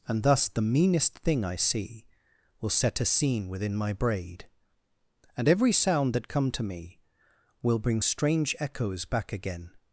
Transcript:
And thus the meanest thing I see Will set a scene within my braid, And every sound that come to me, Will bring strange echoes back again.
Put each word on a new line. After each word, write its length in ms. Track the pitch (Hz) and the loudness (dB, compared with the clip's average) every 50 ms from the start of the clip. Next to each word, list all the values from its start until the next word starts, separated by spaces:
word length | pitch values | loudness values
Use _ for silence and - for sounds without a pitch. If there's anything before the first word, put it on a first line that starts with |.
| _ | _
And 160 | - 113 110 107 | -2 -4 2 4
thus 240 | 139 139 131 - | 4 4 4 2
the 140 | - - 117 | -2 -2 -2
meanest 560 | 110 107 120 143 175 190 180 156 - - - - | 0 2 2 4 4 4 2 2 0 -2 -4 -2
thing 260 | - 170 156 127 101 | 0 0 0 2 0
I 100 | 87 90 | -2 -2
see 520 | 87 - - - 113 95 - 113 110 - - _ _ _ _ _ _ _ _ _ _ | -2 -2 -2 -2 -2 -6 -6 -12 -16 -18 -20 _ _ _ _ _ _ _ _ _ _
Will 100 | - 107 | -4 -2
set 320 | - - - 110 - - | 0 2 0 0 0 0
a 40 | - | 0
scene 420 | - - - 151 139 127 110 98 92 | 0 0 0 0 0 0 0 -2 -4
within 260 | 92 92 104 104 101 | -4 -4 -2 -2 -2
my 160 | 107 107 104 | -2 -2 -2
braid, 540 | 101 - 123 120 110 95 85 85 87 - - - _ _ _ _ _ _ _ _ _ _ _ _ _ _ _ _ _ | -2 0 0 0 0 -2 -4 -10 -14 -16 -18 -20 _ _ _ _ _ _ _ _ _ _ _ _ _ _ _ _ _
And 120 | - 117 | 0 4
every 240 | 139 175 196 247 254 | 4 4 6 4 2
sound 420 | 208 - - 196 175 147 139 131 117 | 2 2 2 2 2 2 2 0 0
that 140 | 127 - | -2 -4
come 240 | _ - 143 135 131 | _ -2 0 0 0
to 120 | - - 113 | -2 -2 -4
me, 360 | 98 90 87 85 87 - _ _ _ _ _ _ _ _ _ _ _ _ _ - | -6 -6 -8 -12 -14 -18 _ _ _ _ _ _ _ _ _ _ _ _ _ 0
Will 160 | 120 117 110 | 2 2 2
bring 240 | 107 123 113 110 | 2 2 2 2
strange 540 | - - - - 151 147 160 160 151 135 - - | 0 -2 -2 0 2 2 2 2 0 -2 -2 -4
echoes 460 | 151 139 _ - 120 101 95 90 - | -6 -6 _ -4 -4 -2 -2 -6 -4
back 260 | - - 113 - - - | -2 -2 -2 -2 -4 -8
again. 380 | 92 - 95 90 85 87 87 - - _ _ | -6 -6 -6 -8 -8 -12 -16 -20 -20 _ _